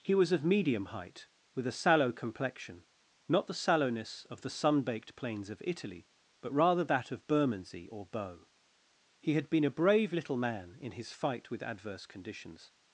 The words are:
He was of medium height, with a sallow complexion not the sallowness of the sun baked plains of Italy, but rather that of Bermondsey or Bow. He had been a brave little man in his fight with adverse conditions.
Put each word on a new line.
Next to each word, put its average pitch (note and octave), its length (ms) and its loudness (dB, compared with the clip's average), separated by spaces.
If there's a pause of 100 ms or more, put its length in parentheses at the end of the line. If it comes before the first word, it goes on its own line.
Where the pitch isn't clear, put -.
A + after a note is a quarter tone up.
He G3 120 4
was F3+ 160 6
of D#3 120 2
medium D3+ 420 4
height, F#2 420 -12 (260)
with B2 140 -2
a B2 40 0
sallow D3+ 400 4
complexion A#2 760 -6 (460)
not F3 160 2
the F#3+ 60 -6
sallowness C3 720 0
of - 160 -14
the E3 80 -6
sun D3 320 2
baked A2+ 340 -6
plains G#2+ 340 -6
of G#2+ 140 -10
Italy, F#2 420 -6 (360)
but A#2+ 100 -6
rather F3 320 4
that C3+ 280 0
of B2 160 -8
Bermondsey G#2 600 0
or G2+ 200 -12
Bow. F#2+ 400 -8 (720)
He D3+ 160 0
had D3 160 -2
been D#3+ 120 4
a C#3 60 4
brave G3 420 4
little D#3 240 -2
man A2+ 440 -4
in A#2 140 -10
his A#2 180 -10
fight C3 400 -4
with A2 100 -6
adverse G#2+ 460 -8
conditions. F2+ 640 -14 (220)